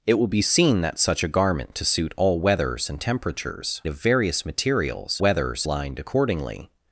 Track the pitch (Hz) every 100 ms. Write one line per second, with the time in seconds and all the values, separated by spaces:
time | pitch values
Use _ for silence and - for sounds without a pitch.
0 | - 110 113 104 - - 170 104 80 -
1 | - 85 85 90 95 80 - - - -
2 | 80 - 95 85 92 95 67 62 - 76
3 | - 127 - - - 82 - - 80 73
4 | 113 127 98 - - - 131 131 73 -
5 | - - 98 98 64 58 78 71 69 65
6 | - 135 135 82 65 50 - _ _